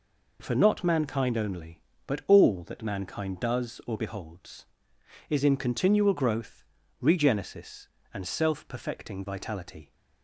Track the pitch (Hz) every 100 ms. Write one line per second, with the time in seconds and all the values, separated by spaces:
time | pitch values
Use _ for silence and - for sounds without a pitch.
0 | _ _ _ _ - 120 208 - 175 165
1 | 147 139 127 113 107 90 80 - _ _
2 | - 135 - 202 151 92 90 - 110 98
3 | 95 - 98 92 117 123 120 - - 110
4 | 107 107 82 87 - - _ _ _ _
5 | _ - _ 147 143 139 127 120 190 208
6 | 202 196 127 110 - - _ _ _ _
7 | 127 175 143 104 95 92 - - - _
8 | _ 101 92 - 160 151 - 123 - -
9 | - 98 98 95 - 101 85 80 78 _
10 | _ _